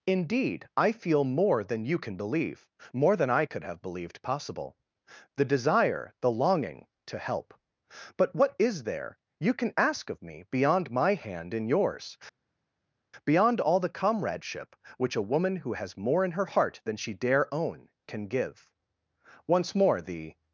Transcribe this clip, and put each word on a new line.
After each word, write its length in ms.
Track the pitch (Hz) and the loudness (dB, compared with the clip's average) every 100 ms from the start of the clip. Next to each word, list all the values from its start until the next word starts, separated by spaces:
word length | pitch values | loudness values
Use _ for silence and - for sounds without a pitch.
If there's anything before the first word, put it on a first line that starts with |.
| - | 0
"Indeed, 600 | 190 160 240 180 87 - | 0 0 -2 -2 -4 -4
I 160 | - 185 | 0 0
feel 300 | 226 180 147 | 0 2 2
more 400 | 139 135 202 127 | 2 2 2 2
than 220 | 95 113 | 0 -4
you 140 | 113 170 | -2 -4
can 180 | 120 90 | -4 -6
believe 540 | 104 160 104 - _ _ - | -2 -2 -2 -6 _ _ -10
more 240 | 123 151 202 | 2 4 4
than 120 | 131 | 2
I 140 | 127 | 2
could 220 | 156 101 | 0 -6
have 180 | 95 85 | -8 -10
believed 400 | 92 87 85 - | -8 -8 -8 -8
possible 560 | - 139 - 85 67 _ _ _ _ - - - | -6 -6 -6 -10 -10 _ _ _ _ -20 -14 -2
the 100 | 131 | 2
desire, 680 | 135 123 214 175 80 58 _ | 2 4 4 2 0 -8 _
the 100 | 127 | 0
longing 580 | 113 151 185 98 64 - _ - | 2 2 2 0 -8 -20 _ -12
to 120 | 104 | -10
help. 360 | - 104 - - _ _ _ - - - | -4 -6 -6 -20 _ _ _ -20 -18 0
But 180 | 185 156 | 0 4
what 200 | 277 - | 2 4
is 260 | 226 185 | 0 2
there 340 | 107 80 64 - _ _ | -4 -6 -8 -12 _ _
you 140 | 170 | 0
can 180 | 262 226 - | 0 -2 2
ask 320 | 247 - - | 0 0 -8
of 120 | 92 | -10
me 220 | 85 78 - | -10 -14 -4
beyond 420 | 131 139 185 143 | 2 2 2 0
my 220 | 123 165 | 0 2
hand 400 | 202 110 87 - | 0 -4 -8 -6
in 120 | 113 110 | -4 0
yours, 520 | 165 143 71 - - - _ _ _ _ _ _ _ _ - - | 2 0 -2 -14 -16 -20 _ _ _ _ _ _ _ _ -8 2
beyond 340 | 160 226 233 | 4 4 2
all 200 | - 180 | 2 2
the 100 | 175 | 0
comradeship 840 | - 196 226 113 82 - 80 - _ - - | 0 0 0 -2 -4 -8 -12 -12 _ -20 -4
which 220 | 127 120 | -2 0
a 100 | 101 | 0
woman 300 | 147 185 190 | 0 2 -2
who 160 | 135 | -4
has 240 | 104 95 - | -6 -6 -4
more 260 | 107 165 | 0 2
in 80 | 190 | 2
her 140 | 170 185 | -2 0
heart 340 | 202 113 - - | 2 0 -2 -8
than 100 | 107 | -6
she 160 | - | -8
dare 420 | 95 123 135 - | -2 2 2 2
own, 360 | 147 156 127 - _ - | -2 -4 -6 -18 _ -12
can 200 | 110 104 | -10 -4
give?" 440 | 123 87 - _ _ _ _ _ _ - - - | -2 -4 -8 _ _ _ _ _ _ -20 -16 0
Once 300 | 180 175 196 | 0 2 4
more 240 | 190 101 | 4 4
the 380 | 82 82 80 - _ | -2 -8 -10 -16 _